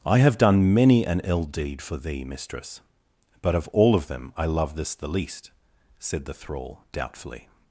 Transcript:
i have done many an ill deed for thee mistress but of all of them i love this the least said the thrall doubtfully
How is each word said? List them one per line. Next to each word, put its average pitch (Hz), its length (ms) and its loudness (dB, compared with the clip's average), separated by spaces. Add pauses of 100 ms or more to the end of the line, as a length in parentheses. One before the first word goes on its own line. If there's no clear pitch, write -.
i 101 120 4
have 127 220 4
done 98 340 6
many 120 320 6
an 85 180 -2
ill 87 200 0
deed 71 360 -6
for - 160 -10
thee 71 280 -8
mistress - 580 -14 (640)
but 87 100 0
of 82 140 -2
all 110 260 6
of 85 140 0
them 64 280 -10
i 82 120 -2
love 80 280 -2
this 78 200 -8
the - 120 -10
least 82 440 -8 (480)
said 73 260 -8
the - 80 -12
thrall - 580 -14
doubtfully - 580 -12 (200)